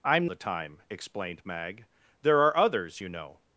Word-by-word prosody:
I'm 170 +2 +4
the - - -5
time," 80 -3 -7
explained 90 -5 -9
Mag;" 90 +5 -9 0.4
there 150 -1 +6
are 150 +1 +5
others, 225 - +2
you 100 - -9
know. 85 -3 -13
95 Hz, 170 wpm, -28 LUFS, -, 0.4 s, there